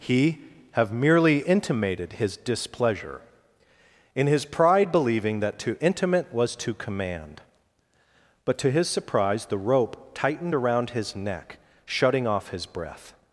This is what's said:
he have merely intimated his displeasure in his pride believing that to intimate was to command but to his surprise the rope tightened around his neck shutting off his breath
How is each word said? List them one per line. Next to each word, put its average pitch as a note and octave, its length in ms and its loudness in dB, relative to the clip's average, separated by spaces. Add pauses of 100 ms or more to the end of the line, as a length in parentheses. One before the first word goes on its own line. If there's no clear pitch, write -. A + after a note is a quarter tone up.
he C#3 380 2 (320)
have A2+ 200 0
merely D3+ 500 4
intimated A2 720 0
his A2 220 -2
displeasure G#2+ 840 -4 (960)
in C3 100 2
his C#3+ 200 2
pride F3+ 460 4
believing A2+ 500 2
that G#2 180 -4
to - 200 -4
intimate F3+ 540 0
was A#2 220 0
to - 180 -6
command F2+ 680 -8 (1000)
but C3 140 -2
to C3+ 140 2
his E3+ 180 2
surprise G#2 560 0
the G2+ 140 -4
rope A#2 560 0
tightened D#3 400 -2
around A#2+ 380 0
his A2 260 -6
neck G2 420 -8 (260)
shutting B2+ 440 0
off G2+ 220 -2
his F2 140 -8
breath - 480 -12 (200)